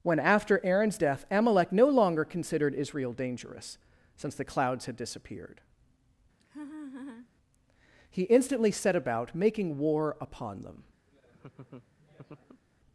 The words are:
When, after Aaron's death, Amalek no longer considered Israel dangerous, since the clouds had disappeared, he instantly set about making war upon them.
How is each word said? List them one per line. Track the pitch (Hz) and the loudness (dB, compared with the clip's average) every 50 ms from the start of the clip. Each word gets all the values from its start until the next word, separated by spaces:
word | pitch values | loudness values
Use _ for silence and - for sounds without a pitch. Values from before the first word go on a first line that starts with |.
| _ | _
When, | 175 165 151 | 2 2 4
after | 131 175 202 208 208 - 202 185 - | 6 4 4 4 4 2 0 2 4
Aaron's | 185 180 196 220 214 180 | 2 4 4 4 2 0
death, | - 170 143 139 131 - - | 2 2 0 0 0 -4 -2
Amalek | 190 202 226 240 214 185 170 160 | 0 2 4 6 4 4 4 4
no | 190 196 247 294 | 4 4 6 6
longer | 277 247 214 180 165 156 151 | 6 4 4 4 2 0 -2
considered | - - 175 156 - 170 151 147 143 135 | -4 -4 -8 -6 -4 -2 0 0 0 0
Israel | - 143 - - 147 131 123 | -2 -6 -6 -6 -6 -6 -6
dangerous, | 117 131 131 127 123 113 - - - - - - - _ _ _ _ _ _ _ _ | -6 -6 -6 -6 -6 -8 -10 -14 -16 -16 -16 -18 -18 _ _ _ _ _ _ _ _
since | - - 147 - | -10 -10 -10 -8
the | - 131 | -8 -10
clouds | - - 156 135 127 131 120 - | -4 -2 0 0 0 -2 -4 -6
had | - 117 | -12 -10
disappeared, | - 120 - - - _ - 107 - - - - - _ _ _ _ _ _ _ _ _ _ _ _ _ _ _ _ _ _ _ 294 294 277 311 311 302 269 262 254 262 285 226 233 247 _ _ _ _ _ _ _ _ _ _ _ _ _ _ _ _ _ | -8 -10 -10 -10 -14 _ -14 -14 -14 -14 -16 -20 -20 _ _ _ _ _ _ _ _ _ _ _ _ _ _ _ _ _ _ _ -16 -16 -14 -14 -14 -14 -14 -14 -14 -14 -16 -16 -18 -20 _ _ _ _ _ _ _ _ _ _ _ _ _ _ _ _ _
he | - 185 185 | -4 -4 4
instantly | - 233 262 262 - 277 226 226 208 | 6 6 6 6 4 0 2 2 0
set | 196 - - 208 175 | 0 2 0 2 2
about | 175 131 131 117 113 123 - - | 2 0 0 -2 -2 -4 -4 -4
making | 165 190 220 220 220 196 170 147 | 0 0 2 2 0 -4 -4 -2
war | 139 147 156 151 151 156 151 - - | 0 0 2 2 2 0 -2 -4 -6
upon | 135 - - - 127 107 98 98 107 | -12 -14 -10 -10 -10 -10 -10 -10 -14
them. | 92 82 - - _ _ _ _ _ _ _ _ _ _ _ - 139 _ - 131 _ - 123 _ _ _ _ _ _ _ - - _ 151 - _ _ 269 _ _ _ _ _ _ _ | -16 -16 -20 -20 _ _ _ _ _ _ _ _ _ _ _ -20 -20 _ -20 -20 _ -20 -20 _ _ _ _ _ _ _ -20 -20 _ -20 -20 _ _ -20 _ _ _ _ _ _ _